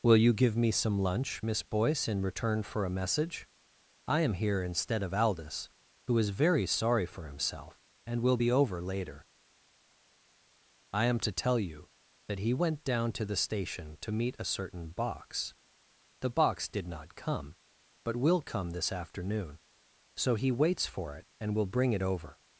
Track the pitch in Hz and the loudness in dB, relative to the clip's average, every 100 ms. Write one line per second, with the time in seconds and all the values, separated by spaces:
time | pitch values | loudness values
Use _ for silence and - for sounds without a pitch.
0 | 120 113 117 110 123 107 117 - 110 101 | 8 8 8 6 4 4 2 2 2 2
1 | 95 95 135 - 113 107 - 107 120 156 | 2 0 -2 -4 -4 -4 -2 0 2 0
2 | - 101 95 - 117 110 104 110 92 92 | -2 0 -2 -2 0 0 -2 -2 -2 -2
3 | 92 - 165 - - _ _ _ _ _ | -2 -2 -2 -6 -14 _ _ _ _ _
4 | - 156 151 90 107 98 90 87 - 110 | -2 0 2 2 2 2 0 -4 -2 -2
5 | 95 95 113 82 76 - - _ _ _ | 0 2 2 0 -6 -10 -12 _ _ _
6 | - 117 104 101 156 160 90 - 113 117 | 0 2 2 2 2 2 0 0 2 2
7 | 87 - 78 71 - 76 73 - _ _ | 0 -6 -10 -6 -6 -6 -14 -20 _ _
8 | - 120 123 123 120 127 131 90 90 98 | -6 0 2 4 4 4 2 0 -2 -4
9 | 82 73 - _ _ _ _ _ _ _ | -4 -10 -20 _ _ _ _ _ _ _
10 | _ _ _ _ _ _ _ _ _ 101 | _ _ _ _ _ _ _ _ _ 0
11 | 120 120 - - 127 123 92 78 - _ | 2 2 0 0 0 0 0 -6 -16 _
12 | _ _ - 98 107 127 170 151 - 120 | _ _ -6 -2 0 2 0 0 0 0
13 | 117 - 104 101 - 107 92 - 78 78 | 0 -2 -2 -2 -2 -2 -4 -6 -10 -10
14 | - 107 120 - - - 95 87 82 85 | -4 -2 -2 -4 -6 -4 -6 -6 -8 -4
15 | 117 82 - - - - _ _ _ _ | -4 -4 -10 -10 -10 -14 _ _ _ _
16 | _ _ 131 165 143 98 - 104 87 80 | _ _ -2 2 2 2 -4 -4 -4 -8
17 | 78 - - 120 73 - _ _ _ _ | -12 -8 -4 -4 -6 -14 _ _ _ _
18 | - 120 143 180 - 107 87 87 - 92 | -6 0 2 2 0 -4 -4 -4 -4 -4
19 | 85 - 92 107 82 73 _ _ _ _ | -6 -6 -4 -2 -4 -10 _ _ _ _
20 | _ - 131 110 131 120 160 180 - - | _ -4 0 2 0 2 2 0 -4 -6
21 | 80 73 - _ 107 107 98 117 131 104 | -8 -10 -16 _ -2 0 0 2 2 2
22 | 95 92 78 - _ | 0 -2 -6 -16 _